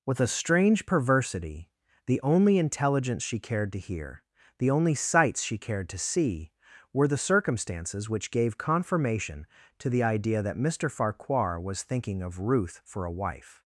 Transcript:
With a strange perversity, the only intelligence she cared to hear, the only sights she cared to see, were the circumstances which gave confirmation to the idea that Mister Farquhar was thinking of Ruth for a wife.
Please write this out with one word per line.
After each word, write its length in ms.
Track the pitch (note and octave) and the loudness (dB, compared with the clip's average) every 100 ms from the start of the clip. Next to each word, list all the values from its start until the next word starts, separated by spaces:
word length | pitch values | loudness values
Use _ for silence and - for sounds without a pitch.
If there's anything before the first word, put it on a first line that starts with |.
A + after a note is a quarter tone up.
With 160 | - B2+ | -2 0
a 60 | |
strange 600 | B2 - - E3+ G3+ A3 - | 0 0 2 4 6 4 2
perversity, 800 | F3 B2+ C3 B2+ F#2 E2 D#2 E2+ _ _ _ - | 0 4 2 2 -6 -6 -10 -16 _ _ _ -2
the 120 | C3 | 0
only 360 | C#3 F3 G3+ F#3+ | 4 6 6 6
intelligence 640 | D#3 - C#3+ C#3 B2+ A#2 | 2 2 2 2 0 -4
she 160 | - A2+ | -4 -6
cared 320 | - A2 G#2 | -4 -2 -2
to 60 | G2 | -6
hear, 440 | - F2 C#2 C2 _ _ _ _ | -6 -8 -8 -14 _ _ _ _
the 120 | B2+ | 0
only 240 | C#3+ E3 | 4 2
sights 500 | D3 - E3+ C#3+ - | 0 2 4 4 0
she 140 | - A2 | -6 -6
cared 320 | - G2+ F#2 | -4 -6 -6
to 80 | F#2 | -8
see, 540 | - F#3 D3 E2 D#2+ _ _ - _ | -4 0 0 -2 -10 _ _ -20 _
were 120 | C3 C#3+ | 0 2
the 120 | C#3 | 2
circumstances 920 | - G3 F3+ A#2 - F2 E2 G2 G#2+ | 2 2 2 -2 -4 -6 -6 -6 -4
which 240 | A2 - | -4 -2
gave 240 | A#2+ A#2 - | 2 2 0
confirmation 880 | - E3 F3+ F3 C3 A2 - D2+ D#2 _ _ _ | -2 -2 0 0 0 -2 -4 -10 -14 _ _ _
to 120 | C3 | -2
the 140 | B2 | 2
idea 380 | A#2 A2 A2 A2 | 2 2 0 0
that 140 | G2+ E2 | 0 0
Mister 320 | C#3+ - D3+ | -2 -2 -6
Farquhar 720 | - A2 - - C3+ F#2+ E2+ | -2 -2 -2 -2 0 0 -2
was 240 | F#2 G2 | -6 -8
thinking 380 | - B2+ A2 F#2+ | -4 -6 -4 -6
of 180 | F2+ F2+ | -6 -4
Ruth 420 | G#2 C3 F2+ - | 0 0 0 -8
for 220 | - G2+ F2 | -12 -8 -6
a 60 | |
wife. 520 | F2 F#2+ D2 - - _ | -4 -6 -8 -18 -20 _